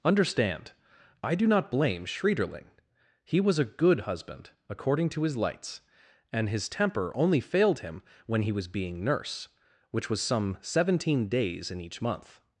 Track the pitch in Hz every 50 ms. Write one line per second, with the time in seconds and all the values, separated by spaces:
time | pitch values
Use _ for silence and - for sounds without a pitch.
0 | - 160 196 202 185 - - - 117 95 82 - - - - _ _ _ _ -
1 | - _ _ _ - 117 160 180 226 220 214 196 - - - 127 156 127 92 85
2 | 90 - - - - 208 202 120 95 82 80 73 - - _ _ _ _ _ _
3 | _ _ _ _ _ - - 180 196 202 175 151 135 110 - - 156 180 175 113
4 | - 107 92 82 - - 69 - - - _ _ _ - 104 - - 131 143 151
5 | 170 160 - 156 151 160 143 117 101 87 - - - - - - _ _ _ _
6 | _ _ _ _ _ _ - 113 110 104 110 107 - - - - 208 196 196 107
7 | 92 85 - 123 156 185 180 131 131 - - 185 214 214 160 - - 85 80 -
8 | _ _ - - _ - 113 110 107 110 101 101 90 90 92 101 92 87 87 85
9 | 95 127 147 98 - - - - - - _ _ _ _ _ _ _ _ - 113
10 | - - 113 101 - - 127 113 104 98 95 - - - - 160 175 185 185 160
11 | - 165 151 131 110 98 117 127 117 90 85 87 87 - 95 90 85 85 - -
12 | 110 120 98 - - - - _ _ _ _ _